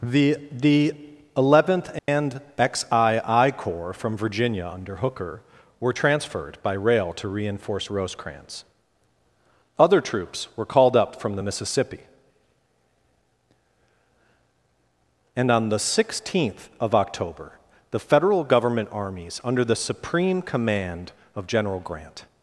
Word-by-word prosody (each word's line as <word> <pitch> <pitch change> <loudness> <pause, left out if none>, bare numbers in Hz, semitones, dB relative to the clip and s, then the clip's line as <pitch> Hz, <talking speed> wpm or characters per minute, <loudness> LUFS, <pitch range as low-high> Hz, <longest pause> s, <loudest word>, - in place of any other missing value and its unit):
The 140 +5 +3
the 150 +3 +3 0.4
Eleventh. 155 +7 +5
and 145 -3 -2 0.2
X 120 +1 +1
I 115 -1 +4
I. 120 +4 +4
corps 85 -8 -7
from 110 +2 -5
Virginia 110 -4 -2
under 95 +1 -12
Hooker 130 0 -6 0.4
were 125 +1 0
transferred 145 +2 -1
by 100 - -1
rail 100 -3 +2
to 105 - -7
reinforce 100 0 -5
Rosecrans; 95 -2 -8 1.1
other - - +7
troops - - -6
were - - -6
called 125 -2 +6
up - - +2
from 110 -4 -4
the 95 - -6
Mississippi, 100 0 -3 3.4
and 125 0 +2
on 115 -2 +3
the 105 -1 0
sixteenth 220 0 -1
of - - -2
October - - -1 0.4
the - - -2
Federal 180 +5 +4
government 120 -6 +2
armies 95 -5 -8
under 125 0 +1
the 115 -1 +1
supreme 185 - -1
command 95 - -3 0.2
of 105 -3 -8
General 100 -1 -1
Grant. 85 -5 -13
115 Hz, 120 wpm, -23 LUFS, 100-140 Hz, 3.4 s, other